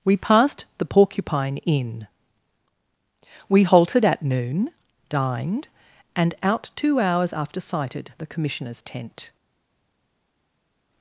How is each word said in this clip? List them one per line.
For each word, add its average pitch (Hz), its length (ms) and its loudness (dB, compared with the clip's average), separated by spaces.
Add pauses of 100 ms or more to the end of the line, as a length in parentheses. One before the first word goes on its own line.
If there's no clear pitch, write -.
We 196 140 2
passed 220 480 2 (120)
the 175 80 -2
"Porcupine 147 800 0
Inn." 117 420 -2 (1400)
We 196 160 6
halted 175 400 6
at 165 180 2
noon, 135 480 -2 (380)
dined, 139 600 -4 (460)
and 170 280 0
out 202 340 -2
two 294 240 0
hours 180 320 0
after 156 280 -8
sighted 143 580 -8
the 156 80 -10
Commissioners' 139 560 -8
tent. - 480 -14 (1700)